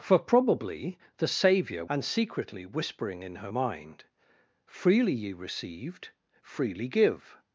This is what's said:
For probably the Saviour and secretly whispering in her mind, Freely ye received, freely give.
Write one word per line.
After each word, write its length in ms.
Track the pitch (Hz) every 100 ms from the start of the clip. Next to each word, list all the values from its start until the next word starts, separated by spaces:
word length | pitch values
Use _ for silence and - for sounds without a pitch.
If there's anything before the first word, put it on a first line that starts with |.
For 160 | - 185
probably 800 | - 240 254 160 98 80 165 180 _ _
the 100 | 156
Saviour 580 | - 190 190 139 87 85
and 140 | 143
secretly 640 | 131 - 226 - 110 98 92
whispering 560 | 147 - - 110 90
in 140 | 92 90
her 160 | 98
mind, 560 | 117 127 78 76 78 - _ _ _ _ _ _
Freely 440 | - 175 214 233
ye 220 | 123 104
received, 760 | 90 92 - 98 85 139 180 - _ _ _
freely 460 | - - 123 90 127
give. 480 | 214 196 82 - - _